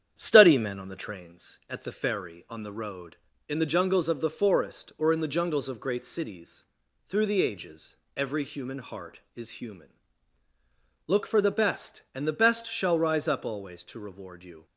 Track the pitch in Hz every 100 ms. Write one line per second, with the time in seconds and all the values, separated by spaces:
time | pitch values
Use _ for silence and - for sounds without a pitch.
0 | _ - - 220 190 135 107 98 95 92
1 | - 98 85 87 - - _ 127 123 -
2 | 127 107 90 85 - 113 104 101 107 92
3 | 87 - _ _ - 151 156 170 190 185
4 | 165 151 156 - 202 165 98 - - -
5 | 156 160 156 165 175 151 127 117 135 123
6 | - - 139 90 82 - _ _ _ _
7 | _ 196 214 202 143 98 85 78 - _
8 | _ - 135 147 131 143 127 135 117 104
9 | 85 - _ - 113 - 117 95 71 _
10 | _ _ _ _ _ _ _ _ _ _
11 | - 202 - 220 196 208 208 127 - -
12 | _ 131 147 147 226 226 - - 185 170
13 | 160 156 151 135 123 104 98 87 - 117
14 | 104 95 92 87 90 80 80